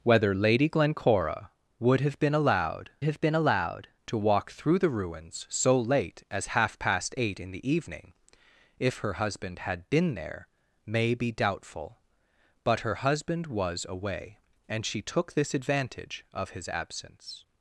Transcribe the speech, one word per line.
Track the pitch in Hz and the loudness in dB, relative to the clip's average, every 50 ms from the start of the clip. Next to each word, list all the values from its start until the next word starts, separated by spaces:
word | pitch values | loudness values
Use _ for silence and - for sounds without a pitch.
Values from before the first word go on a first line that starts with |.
| _ | _
Whether | 120 113 110 104 101 98 | 6 6 6 6 4 2
Lady | 92 104 110 113 123 143 | 4 4 4 4 4 4
Glencora | 160 - 160 151 147 156 - - 135 113 95 82 76 - - - - _ _ _ _ _ _ | 2 4 2 2 2 0 2 2 4 4 4 2 -2 -4 -6 -10 -18 _ _ _ _ _ _
would | 113 123 131 123 | 2 4 4 4
have | 139 147 139 _ | 2 -2 0 _
been | 156 147 147 | 0 0 2
allowed | 151 147 135 107 92 85 80 - 92 95 - _ _ 139 | 2 2 2 2 2 0 -2 -6 -8 -12 -18 _ _ -4
have | 156 147 - | -4 -2 0
been | - 156 156 | 0 2 2
allowed | 160 160 139 110 98 85 85 98 101 - _ _ _ _ | 2 4 4 2 2 0 -2 -6 -8 -14 _ _ _ _
to | - - | -4 -2
walk | 110 101 107 101 101 - - | 2 4 4 4 4 2 -4
through | - - - 151 170 190 | -18 -4 0 2 2 4
the | 190 165 | 2 0
ruins | 123 104 95 87 82 80 80 82 - - - _ | 0 0 -4 -4 -6 -10 -14 -14 -16 -16 -12 _
so | - - - 131 131 131 | -4 2 4 4 4 4
late | 117 113 139 139 92 85 _ - - _ | 4 2 2 2 2 -2 _ -16 -12 _
as | 104 98 95 | -6 -4 -4
half | - - 120 113 107 - _ | 0 2 2 2 2 0 _
past | - 113 98 90 - - - | 0 0 0 0 -2 -4 -2
eight | 131 120 107 92 - | 0 -2 -2 -2 -4
in | 90 92 | -8 -8
the | 92 90 - 127 | -8 -6 -2 0
evening | 151 170 - - 80 78 - 92 - _ _ _ - _ _ _ _ _ _ _ _ _ | 0 0 0 -4 -14 -14 -14 -20 -20 _ _ _ -20 _ _ _ _ _ _ _ _ _
if | 127 127 - - | -2 -2 0 0
her | - 107 92 | -4 -4 -2
husband | - 107 104 101 - - 92 90 - | 0 -2 -2 -2 -6 -8 -10 -10 -8
had | - 101 92 87 87 _ | -4 -4 -4 -4 -2 _
been | 139 156 180 170 123 | 2 2 2 2 0
there | 87 76 78 - - - _ _ _ _ _ _ _ _ | -4 -6 -8 -10 -12 -14 _ _ _ _ _ _ _ _
may | 107 107 113 113 117 123 | -2 0 2 2 2 2
be | 120 120 120 | 0 0 -4
doubtful, | 110 - 117 101 95 - - - - 82 76 - - _ _ _ _ _ _ _ _ _ _ _ _ _ _ | 0 0 0 0 0 -2 -10 -12 -10 -10 -10 -10 -14 _ _ _ _ _ _ _ _ _ _ _ _ _ _
but | 120 113 - | 0 0 2
her | - 117 98 | 0 -4 -4
husband | - - 135 151 151 - - 170 170 170 | 0 0 0 0 0 -2 -4 -4 -4 -4
was | 151 120 101 92 87 87 87 - - | -4 -2 -2 -2 -2 -2 -6 -8 -8
away | 92 92 98 101 90 80 - - 104 _ _ _ _ _ _ - | -8 -6 -4 -4 -4 -6 -8 -12 -18 _ _ _ _ _ _ -6
and | 110 110 107 | -6 -4 -4
she | - - 110 | -4 -6 -6
took | - - - 170 175 - - | -6 -2 -2 -2 -2 0 0
this | 151 147 - - | -2 0 0 -2
advantage | 139 127 - 139 139 135 110 - - - - - - - _ - | -4 -2 0 0 0 -2 -4 -8 -14 -12 -12 -14 -16 -16 _ -8
of | - 95 - | -8 -8 -8
his | - 95 87 - | -8 -12 -8 -6
absence. | 82 85 80 _ - - - - - _ - - - - _ _ _ _ | -6 -6 -6 _ -10 -14 -14 -14 -20 _ -18 -18 -18 -18 _ _ _ _